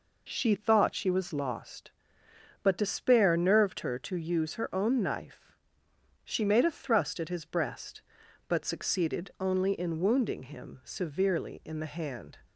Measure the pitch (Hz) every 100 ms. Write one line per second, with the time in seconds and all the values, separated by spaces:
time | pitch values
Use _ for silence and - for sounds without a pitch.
0 | _ _ - - 226 208 - 220 156 -
1 | 190 185 180 143 139 110 - - - _
2 | _ _ _ - - _ 196 190 208 -
3 | - 240 196 170 175 214 202 - 151 123
4 | - 180 160 175 160 - 226 185 214 262
5 | 175 101 76 - _ _ _ _ _ _
6 | _ _ - - 202 214 320 - - 220
7 | 151 - 160 175 - 175 131 120 - -
8 | _ _ - _ _ 156 - 170 - -
9 | 160 - 190 _ 190 185 190 196 175 160
10 | 190 262 185 90 127 127 - 135 - -
11 | 165 147 196 170 113 78 - 156 156 165
12 | 151 123 76 - _